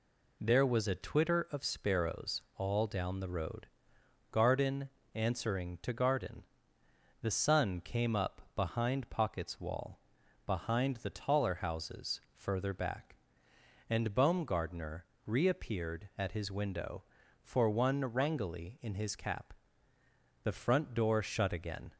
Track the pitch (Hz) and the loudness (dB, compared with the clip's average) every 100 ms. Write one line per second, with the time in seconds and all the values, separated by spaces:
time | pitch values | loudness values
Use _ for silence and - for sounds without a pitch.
0 | _ _ _ _ 107 123 135 117 101 92 | _ _ _ _ 4 6 6 2 2 -2
1 | - 147 160 170 - 143 - - 101 92 | 0 2 2 0 0 -6 -6 -4 0 2
2 | 82 - - - - - 98 101 110 95 | 2 -2 -6 -8 -10 -4 0 2 0 0
3 | 90 95 92 90 80 - - _ _ - | -2 -2 -2 -2 -4 -6 -14 _ _ -20
4 | _ _ _ 113 117 131 135 139 135 _ | _ _ _ 4 4 4 2 -2 -6 _
5 | _ 110 113 123 113 95 87 87 - 117 | _ -2 0 0 -2 -2 -2 -6 -6 0
6 | 127 135 95 - - _ _ _ _ _ | 0 0 -4 -12 -16 _ _ _ _ _
7 | _ _ 117 - - 156 110 90 - 117 | _ _ -4 0 4 4 4 -2 -4 -2
8 | 120 107 92 - - - 92 - 120 139 | 0 2 0 -4 -8 -2 0 0 0 0
9 | 123 - 110 - 85 - 87 - - - | -2 0 0 0 -8 -6 -4 -4 -6 -14
10 | _ _ _ _ - 92 - 117 135 120 | _ _ _ _ -2 -2 2 2 2 -2
11 | 101 - - 147 113 87 87 82 - - | -6 -4 2 4 4 0 -2 -2 -4 -8
12 | - - _ _ - 95 98 92 90 85 | -6 -8 _ _ -2 0 0 -2 -2 -4
13 | - - _ _ _ - - - - 113 | -10 -20 _ _ _ -20 -20 -20 -2 0
14 | 110 104 143 180 151 90 82 85 78 80 | 2 4 4 4 2 0 0 -4 -6 -8
15 | - _ - 117 185 180 - 98 82 82 | -12 _ 0 2 4 2 -2 -2 -2 -4
16 | 104 - 95 107 98 98 101 90 - 92 | -8 -6 -4 -2 -4 -4 -2 -4 -6 -10
17 | _ - - _ - 131 113 107 127 139 | _ -20 -20 _ -4 2 4 4 2 2
18 | 131 117 147 156 92 85 87 131 113 95 | -2 0 0 0 -2 -4 -8 -8 -6 -2
19 | 107 - 104 92 - - _ _ _ _ | -4 -4 -4 -6 -8 -20 _ _ _ _
20 | _ _ _ _ 110 - - 135 135 117 | _ _ _ _ -4 -2 2 2 2 2
21 | 110 110 101 - 98 87 82 - 101 | 4 2 0 0 0 0 -6 -8 -10